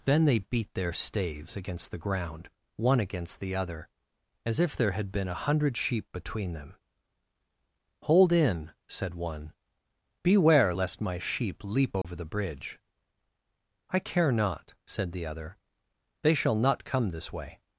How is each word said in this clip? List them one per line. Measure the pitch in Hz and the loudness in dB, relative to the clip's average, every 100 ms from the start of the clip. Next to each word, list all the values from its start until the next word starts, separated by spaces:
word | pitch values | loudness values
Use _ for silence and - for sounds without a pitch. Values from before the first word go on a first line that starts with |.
Then | - 151 | 2 4
they | 156 117 | 4 2
beat | - 120 107 | 0 -4 -2
their | - 90 | -2 -2
staves | 85 - 107 90 78 76 | -2 -4 -2 -2 -4 -8
against | 101 92 90 - | -8 -6 -6 -6
the | 87 | -6
ground | 101 95 85 82 - _ _ | -2 -2 -4 -8 -16 _ _
one | - 117 131 | -2 2 2
against | 101 90 87 - | 0 -4 -6 -6
the | 95 | -4
other, | 92 90 80 - _ _ _ _ _ | -2 -4 -6 -12 _ _ _ _ _
as | 117 110 | -2 0
if | 170 | 0
there | - 107 | 2 0
had | 92 101 | 0 -2
been | 98 92 | -2 -4
a | 87 | -4
hundred | - 151 147 120 | 0 2 0 0
sheep | - 117 - | -2 -2 -4
between | 90 - 113 95 | -10 -6 -6 -4
them. | 80 71 - _ _ _ _ _ _ _ _ _ _ _ _ | -6 -10 -18 _ _ _ _ _ _ _ _ _ _ _ _
"Hold | - 170 185 | 4 6 8
in," | 175 143 85 80 _ _ | 6 4 2 -6 _ _
said | - 90 | -4 -4
one; | 85 85 76 76 _ _ _ _ _ _ _ | -4 -4 -4 -10 _ _ _ _ _ _ _
"beware | 170 208 160 151 98 | 2 4 6 6 4
lest | 87 92 - | 2 -2 -2
my | 104 90 | -2 -2
sheep | - - 110 85 | -4 -2 -4 -4
leap | 98 113 135 98 | -2 0 0 -2
over | 87 | -4
the | 85 78 | -8 -6
bridge." | 104 95 71 - - _ _ _ _ _ _ _ _ _ _ _ | -4 -4 -6 -12 -16 _ _ _ _ _ _ _ _ _ _ _
"I | 185 | -4
care | - 175 160 | 0 2 4
not," | 117 101 80 - _ | 4 2 -2 -10 _
said | - - 90 | -8 -4 -4
the | 87 | -4
other; | 80 78 78 - _ _ _ _ _ _ | -6 -6 -10 -14 _ _ _ _ _ _
"they | 151 | 2
shall | 160 143 | 4 2
not | 107 127 - | 4 2 2
come | - 131 107 | -2 -2 0
this | 80 - | -4 -6
way." | 82 73 - _ | -8 -10 -14 _